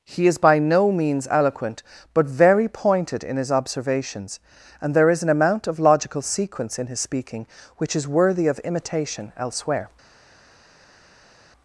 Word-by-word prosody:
He 175 0 0
is 175 - +3
by 155 -3 +6
no 175 +7 +3
means 145 -7 -1
eloquent, 140 -6 -1 0.3
but 160 -1 +3
very 175 +10 +5
pointed 185 - -1
in 130 - -7
his 135 +1 -4
observations, 130 -5 -4 0.4
and 145 0 -4
there 160 0 +6
is 170 0 +1
an 165 - -1
amount 155 +8 +2
of 165 0 -4
logical 150 -1 +3
sequence 185 - -5
in 125 - -6
his 125 -2 -7
speaking 120 -4 -6 0.3
which 155 0 -4
is 150 -3 -3
worthy 175 +3 +2
of 145 - -1
imitation 155 -10 -6
elsewhere. 125 -1 -5
150 Hz, 150 wpm, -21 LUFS, 135-170 Hz, 0.4 s, by